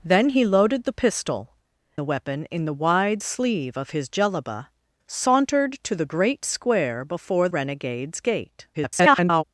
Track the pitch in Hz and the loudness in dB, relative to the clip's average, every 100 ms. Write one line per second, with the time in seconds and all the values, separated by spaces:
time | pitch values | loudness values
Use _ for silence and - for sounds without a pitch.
0 | 160 180 277 262 226 190 214 262 254 - | 4 4 4 2 4 4 4 2 -4 0
1 | 240 - - 113 107 _ _ _ _ - | -2 0 -6 -6 -8 _ _ _ _ -8
2 | 143 139 - 139 160 170 156 143 160 180 | -4 -4 -4 -8 -6 -6 -4 0 2 2
3 | 202 208 - - 254 208 127 131 135 156 | 2 -2 -6 -2 -2 -2 -4 -6 -6 -6
4 | 131 - 202 170 123 107 131 _ _ _ | -4 -2 0 -2 -6 -10 -12 _ _ _
5 | _ - 254 262 277 285 277 269 - 180 | _ -2 2 4 4 0 0 -4 -8 -4
6 | 151 160 208 277 - - 247 220 135 117 | -2 0 0 0 -6 -4 0 0 0 -4
7 | 139 170 - 180 180 170 139 143 135 120 | -8 -10 -2 0 2 0 -4 -6 -6 -6
8 | 143 - 240 190 - - - - 147 - | -8 -4 -4 -4 -6 -18 -12 -6 -4 4
9 | 349 269 175 165 156 | 6 6 4 2 2